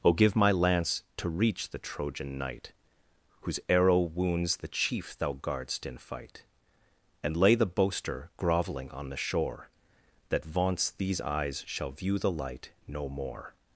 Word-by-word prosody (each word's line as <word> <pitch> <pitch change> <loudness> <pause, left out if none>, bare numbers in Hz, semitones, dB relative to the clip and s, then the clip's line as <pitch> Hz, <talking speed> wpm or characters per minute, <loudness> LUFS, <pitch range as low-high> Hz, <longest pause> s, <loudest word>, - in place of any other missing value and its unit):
O 85 - +8
give 105 +4 +6
my 100 -2 +7
lance 90 -2 +3
to 85 - -2
reach 100 +4 +1
the - - -7
Trojan 70 -1 -6
knight, 65 -2 -6 0.7
Whose - - -3
arrow 90 0 +7
wounds 85 0 +1
the - - -9
chief - - -1
thou 70 - 0
guard'st 70 - -4
in 60 - -8
fight; - - -12 0.8
And 75 +2 -1
lay 95 +6 +8
the 120 0 +4
boaster 95 +1 -1
grovelling 85 -6 0
on 70 +1 -8
the 65 - -8
shore, - - -2 0.6
That - - 0
vaunts 90 +3 +1
these 95 -2 -2
eyes 75 -2 -2
shall 70 - -4
view 95 +7 -1
the 100 - +2
light 65 -7 -7
no 75 -1 -5
more." 70 0 -8
85 Hz, 155 wpm, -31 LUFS, 70-90 Hz, 0.8 s, O